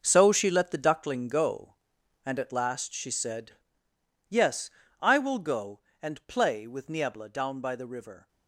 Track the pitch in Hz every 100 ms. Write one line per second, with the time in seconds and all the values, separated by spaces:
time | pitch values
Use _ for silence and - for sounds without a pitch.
0 | - 180 202 202 202 180 180 147 156 156
1 | 151 127 123 143 147 104 - _ _ _
2 | _ _ 135 131 127 123 123 127 - -
3 | 131 - 123 113 110 _ _ _ _ _
4 | _ _ _ 220 170 - - _ _ _
5 | 196 277 269 254 156 120 101 101 _ _
6 | 156 147 - 247 190 107 113 135 131 160
7 | 135 110 107 117 135 135 131 123 123 123
8 | 113 92 _ _